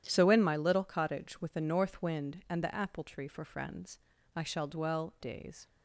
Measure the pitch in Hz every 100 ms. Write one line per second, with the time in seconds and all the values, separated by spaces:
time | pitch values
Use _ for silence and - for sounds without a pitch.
0 | - - 185 226 180 151 160 185 190 -
1 | 156 139 - - 165 165 156 170 190 -
2 | 170 160 143 165 - 170 175 208 196 -
3 | 151 - 139 - 156 139 139 - 180 -
4 | _ _ _ 170 156 175 143 160 156 160
5 | 160 _ 123 - - - - _